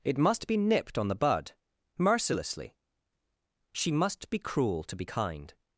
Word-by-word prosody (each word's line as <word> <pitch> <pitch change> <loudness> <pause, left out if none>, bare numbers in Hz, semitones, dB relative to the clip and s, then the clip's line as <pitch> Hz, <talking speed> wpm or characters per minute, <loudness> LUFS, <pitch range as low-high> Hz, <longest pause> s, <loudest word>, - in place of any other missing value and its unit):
It 140 - 0
must 220 +11 +3
be 225 - +2
nipped 210 - +2
on 105 -3 0
the 100 0 -3
bud. - - +2 0.4
Mercilessly. 210 +6 +1 1.0
She 170 - 0
must 180 +6 0
be 220 - -1
cruel 115 - -1
to - - -9
be - - -7
kind. 75 -4 -5
165 Hz, 155 wpm, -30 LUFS, -, 1.0 s, must